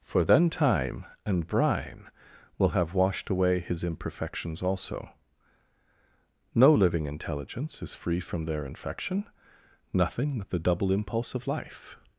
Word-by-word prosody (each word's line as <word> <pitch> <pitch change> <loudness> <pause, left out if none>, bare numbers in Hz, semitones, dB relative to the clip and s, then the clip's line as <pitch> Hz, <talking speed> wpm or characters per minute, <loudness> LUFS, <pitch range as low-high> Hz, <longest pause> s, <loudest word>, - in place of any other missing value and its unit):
For - - +1
then 170 +1 +7
time 125 - +1 0.2
and 90 -6 0
brine - - 0 0.5
will - - +4
have 85 -1 0
washed 95 0 +1
away 90 -1 +3
his 90 -1 -4
imperfections 85 -1 -5
also. 95 +1 -3 1.4
"No 135 +6 +9
living 85 - +4
intelligence 75 - -6
is - - -4
free 85 +1 -2
from 85 -2 -5
their 75 -3 -3
infection, 190 - -5 0.6
nothing 120 +9 +1
but 95 - -10
the 90 - 0
double 90 +3 +1
impulse 110 +5 0
of 125 - -6
life. - - -6
90 Hz, 135 wpm, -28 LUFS, 85-115 Hz, 1.4 s, No